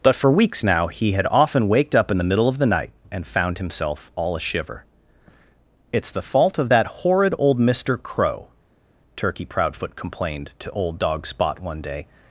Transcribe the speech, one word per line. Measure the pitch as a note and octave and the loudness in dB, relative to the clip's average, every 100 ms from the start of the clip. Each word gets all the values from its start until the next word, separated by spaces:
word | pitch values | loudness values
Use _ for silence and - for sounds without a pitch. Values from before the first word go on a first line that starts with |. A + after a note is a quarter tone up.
But | C3 | 4
for | B2+ C3+ | 4 4
weeks | D#3 A3+ - | 6 4 2
now | G#2+ E2+ E2+ | 2 2 0
he | - A2 | 0 0
had | F#2+ F#2 | 0 2
often | A#2 D3+ C#3 G#2 | 4 4 2 4
waked | A2+ D3 | 2 4
up | A#2+ G#2 | 2 2
in | F#2+ | 0
the | |
middle | F2+ G2 A#2+ | 2 2 2
of | C3 | 2
the | |
night | C3 F2 A#1 _ - | 0 0 -4 _ -12
and | F#2 E2 | -10 -4
found | F#2+ F2+ F2 | -2 -2 -2
himself | F2+ - D2+ D2 - | -4 -4 -4 -6 -10
all | - E2+ | -6 -4
a | E2 | -2
shiver. | - E2+ D2+ A#1 _ _ _ _ _ _ _ _ _ _ _ | -4 -4 -6 -12 _ _ _ _ _ _ _ _ _ _ _
"It's | A2+ - | -4 -2
the | F#2+ | -8
fault | - C3+ F3 - | 0 2 2 2
of | B2 | 0
that | A#2+ G#2+ | 0 0
horrid | - F3 F#3 G3 - | -2 0 2 2 2
old | C#3+ B2 | 2 4
Mister | A#2+ B2 - B2 | 2 0 -2 -6
Crow," | - - F2 G#1+ - _ _ _ _ _ _ - | -6 -2 -2 -2 -14 _ _ _ _ _ _ -4
Turkey | G2 - | -4 -4
Proudfoot | F2 - D#2+ - F2+ | -6 -2 -2 -2 -10
complained | - F2+ - F2 D2 C#2+ - | -8 -12 -6 -6 -6 -10 -12
to | - | -10
old | - F2 E2 | -4 -4 -2
dog | E2+ D#2 - | -2 -2 -6
Spot | - E2 - | -2 -2 -2
one | F2 D#2 | -8 -8
day. | D2 C#2+ - _ _ | -8 -10 -12 _ _